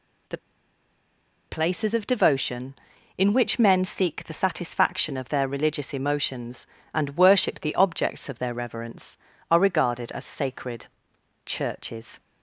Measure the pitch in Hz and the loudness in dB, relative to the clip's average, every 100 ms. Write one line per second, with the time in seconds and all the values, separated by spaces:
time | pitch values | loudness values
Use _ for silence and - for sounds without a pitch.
0 | _ _ _ 170 _ _ _ _ _ _ | _ _ _ -12 _ _ _ _ _ _
1 | _ _ _ _ _ - 165 185 214 226 | _ _ _ _ _ -2 -2 0 0 -2
2 | 208 247 175 135 - 123 131 - _ _ | 0 4 4 4 -2 -6 -8 -12 _ _
3 | _ - 196 226 - - 220 185 185 - | _ 0 2 4 2 4 6 6 2 0
4 | 180 - - - 190 - 175 - 185 - | -2 -2 -8 -2 -2 -2 -6 0 0 2
5 | - 135 131 143 135 139 151 151 135 135 | -2 -2 -2 0 0 0 0 0 -4 -2
6 | 143 147 - 127 120 123 - _ _ 156 | -2 0 -2 -4 -8 -8 -12 _ _ -2
7 | 143 143 185 196 - - - - 190 - | -2 6 6 6 2 -4 -4 2 2 2
8 | 135 - - 123 123 120 120 117 117 - | -2 -2 -6 -4 -4 -4 -6 -6 -8 -6
9 | - - _ _ _ 170 196 165 123 120 | -8 -8 _ _ _ 4 4 2 0 -2
10 | 117 123 - - 139 - 127 117 - _ | -6 -4 -4 -2 -2 -4 -8 -8 -12 _
11 | _ _ _ _ - - 135 - - 113 | _ _ _ _ -8 -4 -2 -4 -8 -8
12 | - - _ _ | -8 -12 _ _